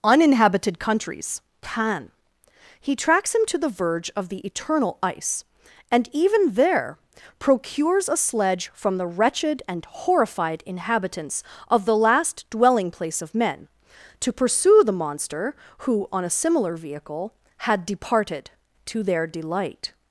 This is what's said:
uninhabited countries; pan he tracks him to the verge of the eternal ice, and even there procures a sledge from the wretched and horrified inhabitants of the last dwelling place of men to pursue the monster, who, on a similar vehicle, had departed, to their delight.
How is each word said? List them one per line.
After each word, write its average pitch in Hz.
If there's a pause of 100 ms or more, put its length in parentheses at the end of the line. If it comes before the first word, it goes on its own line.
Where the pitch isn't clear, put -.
uninhabited 226
countries; - (200)
pan 214 (720)
he 277
tracks 330
him 453
to -
the 285
verge 170
of 190
the 190
eternal -
ice, - (480)
and -
even 359
there 196 (400)
procures 311
a 339
sledge 190
from 190
the 180
wretched 233
and 175
horrified 190
inhabitants 185 (260)
of 214
the 226
last 226
dwelling 233
place 170
of 165
men 214 (520)
to -
pursue 381
the 220
monster, 160 (240)
who, 214
on 185
a 175
similar 240
vehicle, 160 (260)
had 202
departed, 202 (340)
to -
their 170
delight. 160 (180)